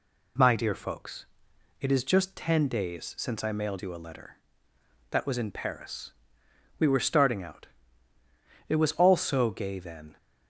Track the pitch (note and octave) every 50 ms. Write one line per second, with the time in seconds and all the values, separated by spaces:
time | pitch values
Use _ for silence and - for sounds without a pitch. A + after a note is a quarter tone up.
0 | _ _ _ _ _ _ _ B2+ C3+ B2+ A#2+ A2 A#2 G#2+ F#2+ - - F#2 E2 -
1 | _ - - - - _ _ _ _ _ _ _ _ _ _ _ - C3 C#3 C3
2 | - - - F#3+ F#3 - _ - - - E3 D#3 D3+ C3 B2+ A2 F#2+ F2 F2 E2
3 | - - - - - - A#2 - - A2 G#2 G#2 G#2 G#2 G2 F#2 - F#2 F2 E2+
4 | E2 E2 - - - - - _ _ _ _ _ _ _ _ _ _ _ _ _
5 | _ _ - C3+ - C#3+ B2+ A#2+ A2+ G#2 - - - G#2+ E2 - D2+ - - -
6 | - - _ _ _ _ _ _ _ _ _ _ _ _ _ _ E3 C#3+ C3+ B2+
7 | - - - D#3 C#3+ C3 A#2 G2 F2+ E2 - - - - _ _ _ _ _ _
8 | _ _ _ _ _ _ _ _ _ _ - - _ _ D#3+ D#3 D#3 D3+ - -
9 | F3+ F#3+ F#3 - - - C#3+ C3 B2 A2+ G2+ - G2+ G2 G2 F#2+ F2 F2 E2 D#2
10 | D#2 D#2 D#2+ _ _ _ _ _ _